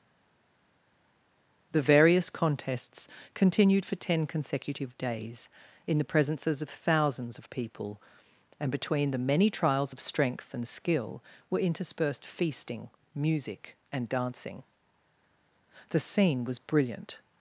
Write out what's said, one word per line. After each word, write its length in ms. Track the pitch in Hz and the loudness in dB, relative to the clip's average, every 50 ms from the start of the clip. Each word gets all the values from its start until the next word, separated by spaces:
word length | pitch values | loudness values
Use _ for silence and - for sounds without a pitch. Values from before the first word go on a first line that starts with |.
| _ _ _ _ _ _ _ _ _ _ _ _ _ _ _ _ _ _ _ _ _ _ _ _ _ _ _ _ _ _ _ _ _ _ | _ _ _ _ _ _ _ _ _ _ _ _ _ _ _ _ _ _ _ _ _ _ _ _ _ _ _ _ _ _ _ _ _ _
The 100 | - 160 | 0 0
various 480 | 131 139 147 147 156 170 175 185 175 - | 4 6 8 8 8 8 6 4 2 -2
contests 800 | - - 165 156 147 - - - 131 123 - - - - - - - - - - _ | -2 0 0 0 0 0 -2 -4 -4 -4 -6 -12 -14 -14 -14 -14 -16 -20 -20 -18 _
continued 500 | - 196 185 - - 202 196 196 196 185 | 4 4 4 6 6 6 6 6 4 2
for 100 | - 190 | -2 -8
ten 300 | - - - 170 165 156 | -6 -2 0 0 0 0
consecutive 720 | - - 156 143 - - - - - 143 - 139 123 - | -2 -2 -6 -4 -2 -4 -4 -4 -6 -6 -6 -8 -8 -8
days, 520 | - 131 123 117 110 110 113 123 120 - - _ - - - - _ _ | -6 -4 -4 -4 -4 -6 -10 -12 -14 -18 -20 _ -20 -20 -20 -20 _ _
in 100 | - 165 | 0 0
the 80 | 147 147 | 0 0
presences 560 | - - 160 143 139 156 143 - 165 151 135 | 2 2 2 2 2 0 -2 -2 -2 -2 -2
of 80 | 151 - | -6 -10
thousands 680 | - - - 175 160 156 151 147 127 - 123 120 117 | -10 -4 0 2 4 4 4 2 0 -2 -8 -8 -10
of 120 | - - - | -14 -16 -10
people, 520 | - 123 120 113 _ - 113 104 104 - _ - - - _ _ _ _ _ _ - _ | -6 -6 -6 -6 _ -8 -8 -8 -8 -10 _ -20 -20 -20 _ _ _ _ _ _ -10 _
and 120 | 151 135 | -4 -4
between 400 | 123 139 - - 160 143 147 143 | -4 -4 -2 -2 0 0 0 0
the 80 | 131 123 | 0 -2
many 300 | 127 131 143 160 196 214 | 0 2 4 4 4 2
trials 440 | - - - 151 135 135 139 135 | 2 2 2 2 2 2 -2 -4
of 80 | - - | -6 -8
strength 540 | - - - - 143 123 127 - - - - | -10 -4 0 0 0 0 0 -6 -12 -10 -8
and 140 | 123 120 | -8 -8
skill 560 | - - - _ 175 170 139 110 110 - 127 _ - - - _ _ | -8 -8 -6 _ -2 0 0 -2 -6 -10 -12 _ -20 -20 -20 _ _
were 100 | 185 185 | -2 0
interspersed 680 | 190 175 160 - 190 - - - 165 147 131 - - | 0 0 -2 -2 -6 -10 -4 -2 -2 -2 -2 -6 -12
feasting, 640 | - - - 175 160 131 - - - 123 107 110 117 _ _ _ _ _ | -16 -4 -4 -2 -2 -2 -6 -10 -10 -10 -10 -12 -16 _ _ _ _ _
music 600 | 147 147 156 160 151 131 113 95 - - - - _ _ _ - | -2 0 0 0 0 -2 -6 -10 -12 -16 -20 -20 _ _ _ -6
and 160 | 135 120 107 | -6 -4 -2
dancing. 540 | 131 127 127 127 120 - - 101 92 - - _ _ _ _ _ _ _ _ _ _ _ _ _ _ _ _ _ _ _ _ _ _ - - _ | -2 -2 -2 -2 -6 -10 -12 -12 -12 -12 -18 _ _ _ _ _ _ _ _ _ _ _ _ _ _ _ _ _ _ _ _ _ _ -20 -12 _
The 100 | - 160 | -2 -2
scene 460 | - - - 208 196 180 139 127 120 | -2 0 0 2 2 4 2 0 -2
was 140 | 120 127 - | -4 -6 -8
brilliant. 600 | _ - 156 151 135 120 107 - - - - - _ _ _ _ | _ 2 2 2 2 2 -4 -10 -12 -14 -16 -18 _ _ _ _